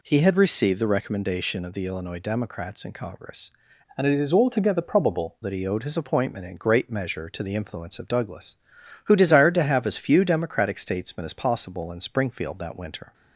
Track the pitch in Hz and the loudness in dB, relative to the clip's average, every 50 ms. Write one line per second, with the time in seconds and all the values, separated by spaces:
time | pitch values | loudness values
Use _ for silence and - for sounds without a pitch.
0 | _ - 151 143 156 190 180 185 196 180 - - - 98 92 95 113 104 101 98 | _ 2 2 4 4 4 6 6 4 4 4 4 4 2 2 2 2 2 2 0
1 | - - 107 101 98 98 92 92 90 - - 95 87 90 92 101 92 92 95 92 | 0 -2 -4 -2 -2 -2 -2 -2 -4 -4 -6 -6 -8 -6 -6 -4 -4 -4 -4 -6
2 | 90 87 87 87 90 107 110 120 120 110 - - 85 90 - - - 113 117 - | -6 -6 -8 -6 -4 -4 -2 -2 -4 -6 -6 -8 -8 -8 -8 -8 -8 -8 -10 -10
3 | - 90 92 - - - - - - - _ _ _ _ _ _ _ _ - - | -10 -10 -10 -12 -16 -14 -10 -10 -10 -10 _ _ _ _ _ _ _ _ -6 -2
4 | 139 143 143 143 147 135 160 196 247 254 - 208 190 208 185 170 - - - 208 | 0 0 2 2 2 4 4 4 4 4 2 0 0 2 0 0 -4 0 0 2
5 | 151 117 85 87 82 82 _ _ - 101 95 95 95 95 101 110 113 143 156 170 | 2 2 0 0 -6 -6 _ _ -8 -6 -4 -2 -2 -2 -2 -2 -4 -4 -4 -4
6 | 147 - - 135 127 135 - 101 90 85 90 87 - 113 110 127 - - 117 104 | -4 0 0 0 0 -2 -6 -10 -12 -12 -14 -4 2 4 4 4 2 0 -6 -6
7 | 92 85 - - 80 82 - - 107 95 101 107 104 - - 87 85 87 - - | -4 -4 -6 -8 -8 -10 -8 -8 -6 -4 -2 -4 -4 -6 -10 -10 -8 -10 -10 -10
8 | 95 _ 120 120 117 101 90 - - - - _ _ _ _ - - - - - | -6 _ 0 0 0 -2 -8 -10 -10 -12 -12 _ _ _ _ -20 -20 -20 -20 -14
9 | _ - 208 185 190 165 165 139 143 170 175 175 151 139 143 127 - 107 - - | _ 4 6 6 8 8 8 8 8 6 4 2 2 2 2 2 2 0 -2 -2
10 | - - 139 175 196 180 170 160 165 160 - - 104 101 92 - - - 101 90 | 2 4 4 4 4 4 0 0 -2 -2 0 0 0 0 -2 -6 -4 -4 -4 -4
11 | 87 - - - 85 80 - - - 131 120 - - - 92 92 82 85 87 87 | -4 -8 -8 -8 -8 -8 -8 -2 -2 0 0 0 -2 -4 -6 -8 -8 -8 -6 -6
12 | - - _ 139 139 127 - - 87 71 80 95 85 82 - - 90 80 82 - | -6 -2 _ -2 -2 -2 -4 -6 -8 -8 -6 -8 -8 -10 -8 -10 -10 -10 -10 -14
13 | - - _ _ _ _ _ | -16 -18 _ _ _ _ _